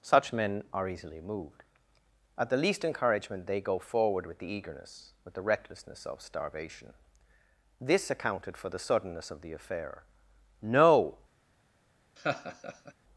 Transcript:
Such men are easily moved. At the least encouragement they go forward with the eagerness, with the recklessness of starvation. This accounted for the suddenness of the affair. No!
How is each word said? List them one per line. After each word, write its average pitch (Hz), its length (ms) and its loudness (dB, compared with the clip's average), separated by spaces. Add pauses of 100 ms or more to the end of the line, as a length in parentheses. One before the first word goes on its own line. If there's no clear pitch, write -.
Such - 320 6
men 107 300 0 (100)
are 95 160 -2
easily 82 320 -10
moved. 92 420 -8 (720)
At 120 120 -2
the 127 80 4
least 175 280 0
encouragement 107 600 0
they 98 120 0
go 95 200 -2
forward 104 460 0
with 82 140 -12
the 90 80 -10
eagerness, 90 640 -10 (120)
with 90 80 -16
the 95 80 -8
recklessness - 640 -2
of - 160 -10
starvation. 76 720 -8 (880)
This 160 280 2
accounted 98 460 -4
for - 140 -8
the 90 100 -6
suddenness 98 500 -2
of 73 120 -12
the 80 120 -10
affair. 78 500 -8 (580)
No! 123 580 6 (2000)